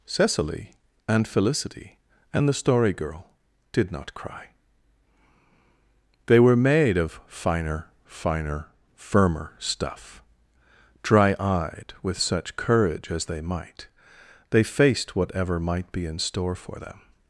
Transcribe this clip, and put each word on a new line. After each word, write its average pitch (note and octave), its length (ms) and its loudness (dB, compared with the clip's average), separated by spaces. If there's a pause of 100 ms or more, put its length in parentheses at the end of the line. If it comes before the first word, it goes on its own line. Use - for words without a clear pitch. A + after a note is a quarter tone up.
Cecily - 680 -2 (340)
and A2 200 2
Felicity - 680 -2 (360)
and C#3+ 140 2
the C#3 60 2
Story A#2+ 400 2
Girl D#2 360 -8 (420)
did G2 200 0
not C#2+ 220 -10
cry. - 360 -14 (1800)
They A#2 140 6
were B2 160 8
made C3 420 4
of E2 300 -2
finer D#2+ 640 -4 (140)
finer, D2+ 680 -6 (220)
firmer F#2 640 0
stuff. - 640 -10 (800)
Dry G2+ 360 6
eyed, F#2 600 -4
with F#2 160 -4
such - 400 -4
courage A2 540 0
as E2 140 -4
they D#2+ 160 -8
might, E2+ 460 -8 (640)
they A2 120 6
faced - 520 0
whatever F2+ 440 -2
might F2 320 -4
be F2+ 140 -6
in D#2+ 140 -8
store F2+ 360 -4
for - 240 -14
them. - 240 -16 (280)